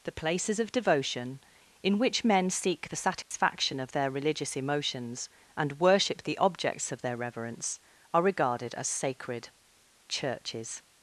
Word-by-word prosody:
The - - -6
places 180 +7 -1
of 225 -3 -1
devotion, 135 - +1 0.4
in 195 +2 +3
which 250 -1 +3
men 190 -4 +5
seek 185 -3 -1
the - - -5
satisfaction 135 - +1
of 130 -2 -7
their 140 -2 0
religious 145 +1 -1
emotions 130 -3 -2 0.3
and 145 0 -2
worship 185 +1 +6
the 150 - -3
objects 185 -6 +1
of 130 - -8
their 125 -1 -3
reverence, 115 -1 -5 0.3
are 170 +1 +6
regarded 125 -11 +1
as - - -3
sacred" 130 -4 -3 0.6
churches." 115 -2 -4
145 Hz, 140 wpm, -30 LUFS, 125-185 Hz, 0.6 s, worship